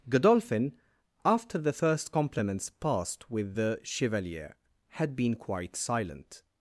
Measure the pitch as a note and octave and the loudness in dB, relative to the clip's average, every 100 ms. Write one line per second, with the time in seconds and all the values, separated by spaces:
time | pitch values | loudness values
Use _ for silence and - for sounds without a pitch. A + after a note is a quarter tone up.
0 | - B2+ F#3 A#3 - A2 C#3 - _ _ | 2 4 6 6 4 0 0 -4 _ _
1 | _ _ F#3 A3+ - F3 D3+ - D#3+ D#3 | _ _ 2 2 0 -2 -2 2 0 0
2 | - D#3 D3 - G2+ G2 - _ D#3 G#2+ | 0 0 0 0 -2 -4 -8 _ -2 -2
3 | F2+ - - A2+ G2+ F#2+ A2 A2 - - | -2 -10 -6 -4 -2 -2 -2 -2 -8 -4
4 | B2+ G#2+ F2+ D#2+ D2 - _ _ _ - | -2 -2 -4 -8 -12 -16 _ _ _ -6
5 | D#3 B2+ A#2+ A2+ - F#2+ F2+ - - A#2 | -4 0 0 0 -4 -6 -6 -8 -4 -2
6 | F#2+ C#2+ - - _ _ | -4 -10 -18 -20 _ _